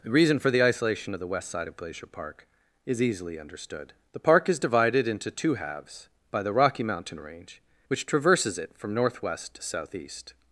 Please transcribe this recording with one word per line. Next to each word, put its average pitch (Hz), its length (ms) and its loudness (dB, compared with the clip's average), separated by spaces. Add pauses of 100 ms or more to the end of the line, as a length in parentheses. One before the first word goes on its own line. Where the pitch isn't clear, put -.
The 113 60 -12
reason 151 300 6
for 139 100 2
the 123 140 4
isolation 113 500 0
of 90 60 -6
the 90 80 -6
west 90 240 -6
side 82 180 -6
of 82 80 -14
Glacier 85 300 -12
Park - 420 -14 (380)
is 120 160 -2
easily 90 360 -2
understood. 76 540 -14 (220)
The 147 60 -12
park 175 280 6
is 175 100 0
divided 117 500 4
into 107 220 -4
two 151 260 0
halves 73 520 -12 (220)
by 104 140 -2
the 101 80 0
Rocky 127 320 4
Mountain 87 360 -6
range, 82 420 -18 (260)
which - 180 -4
traverses 139 540 2
it 80 160 -8
from 104 180 -6
northwest 113 640 -2
to - 80 -16
southeast. - 680 -10 (180)